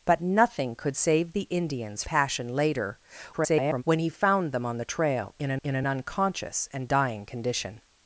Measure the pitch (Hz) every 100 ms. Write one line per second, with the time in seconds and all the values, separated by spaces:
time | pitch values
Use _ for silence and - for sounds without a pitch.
0 | - 165 175 202 233 - 131 117 143 147
1 | - 156 170 202 - 175 165 131 107 104
2 | - 156 135 - 120 131 151 135 98 -
3 | _ - - - 156 156 139 131 143 160
4 | 165 - 196 196 165 127 120 117 117 -
5 | 156 127 101 - 139 135 143 135 135 135
6 | - - 196 - 87 - - 135 127 139
7 | 135 107 101 120 120 117 - 107 _ _